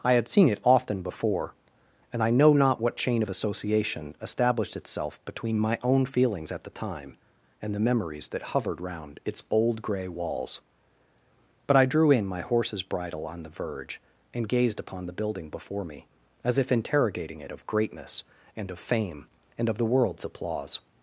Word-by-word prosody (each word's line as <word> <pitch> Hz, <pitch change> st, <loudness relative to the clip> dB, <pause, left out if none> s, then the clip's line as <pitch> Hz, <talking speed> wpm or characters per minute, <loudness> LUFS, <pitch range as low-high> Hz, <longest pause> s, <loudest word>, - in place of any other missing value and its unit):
I 125 Hz, -, +5 dB
had 120 Hz, -2 st, +3 dB
seen 190 Hz, -1 st, +8 dB
it 105 Hz, -, -1 dB
often 125 Hz, -6 st, +4 dB
before; 90 Hz, -, -2 dB, 0.6 s
and 120 Hz, -2 st, -1 dB
I 110 Hz, -, +3 dB
know 150 Hz, +5 st, +8 dB
not 135 Hz, -4 st, +4 dB
what 120 Hz, +1 st, 0 dB
chain 120 Hz, -3 st, +1 dB
of 110 Hz, -2 st, 0 dB
association 105 Hz, -5 st, -1 dB
established 125 Hz, -4 st, +1 dB
itself 75 Hz, -1 st, -3 dB
between 110 Hz, -1 st, -3 dB
my 110 Hz, +2 st, +1 dB
own 130 Hz, +1 st, +4 dB
feelings 125 Hz, -, 0 dB
at -, -, -9 dB
the -, -, -11 dB
time, -, -, -9 dB, 0.4 s
and 105 Hz, -1 st, -4 dB
the 105 Hz, -, -2 dB
memories 105 Hz, -11 st, +1 dB
that -, -, -7 dB
hovered -, -, -1 dB
round 85 Hz, -5 st, -9 dB
its -, -, -3 dB
old 110 Hz, +1 st, +2 dB
gray 100 Hz, -4 st, -3 dB
walls, 85 Hz, -1 st, -5 dB, 1.1 s
but 140 Hz, -, +5 dB
I 135 Hz, -1 st, +9 dB
drew 155 Hz, +3 st, +5 dB
in 120 Hz, -7 st, +5 dB
my 95 Hz, -2 st, -5 dB
horse's 115 Hz, 0 st, 0 dB
bridle 85 Hz, -4 st, -6 dB
on 85 Hz, +1 st, -10 dB
the 80 Hz, -, -13 dB
verge, -, -, -8 dB, 0.3 s
and 120 Hz, -2 st, -3 dB
gazed 125 Hz, -2 st, +2 dB
upon 90 Hz, -1 st, -8 dB
the 90 Hz, -, -8 dB
building 100 Hz, -5 st, -4 dB
before 100 Hz, +5 st, -7 dB
me, 75 Hz, -5 st, -13 dB, 0.4 s
as 125 Hz, +2 st, +3 dB
if 130 Hz, -1 st, +1 dB
interrogating 120 Hz, -2 st, 0 dB
it -, -, -11 dB
of -, -, -13 dB
greatness, 110 Hz, 0 st, +1 dB, 0.3 s
and 100 Hz, -3 st, -7 dB
of 90 Hz, -, -10 dB
fame, 90 Hz, -, -3 dB, 0.3 s
and 115 Hz, -, 0 dB
of 110 Hz, -2 st, -1 dB
the 115 Hz, -1 st, 0 dB
world's 130 Hz, -1 st, +2 dB
applause. -, -, -4 dB
110 Hz, 185 wpm, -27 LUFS, 90-125 Hz, 1.1 s, I